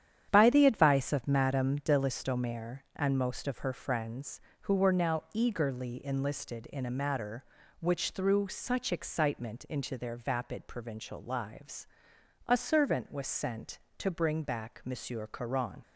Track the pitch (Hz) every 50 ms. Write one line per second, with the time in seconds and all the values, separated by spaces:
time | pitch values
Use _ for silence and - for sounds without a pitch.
0 | _ _ _ _ _ - - 202 220 240 247 294 285 277 233 - 160 147 143 139
1 | - - - 135 - 143 139 139 135 131 131 135 131 131 139 147 _ - 147 139
2 | 135 135 - - - - 127 123 123 120 120 117 113 117 123 131 _ _ _ -
3 | 147 139 139 131 127 123 123 - - 143 127 - - 135 127 - - - 127 117
4 | 113 113 113 127 143 - - - - - _ _ - - 202 185 196 190 185 180
5 | 175 165 160 156 - _ - 220 233 247 208 - 151 139 127 123 127 123 120 131
6 | - 139 135 135 135 143 143 - - - 120 117 113 - - 143 127 123 123 135
7 | 143 143 139 123 107 104 110 120 - - - - - - _ - 165 170 175 -
8 | - - - - 185 196 196 202 202 185 - - - - 247 247 - - 180 -
9 | - - - - 156 147 - - 123 113 107 123 - - 160 143 131 - 139 117
10 | 131 120 117 120 117 - 127 120 123 _ 123 - - - - 123 113 117 110 110
11 | - - - 80 104 110 127 123 107 107 110 - 139 - - - - - _ _
12 | _ - - _ _ _ _ _ - - 247 240 - - 311 311 294 233 165 127
13 | - - 147 143 135 - - - - 127 117 110 - - - - _ _ _ _
14 | - 196 170 - 165 156 151 160 151 - 123 113 110 113 _ - - 127 127 -
15 | - - 123 113 107 - - - 127 117 131 131 123 98 82 - - _ _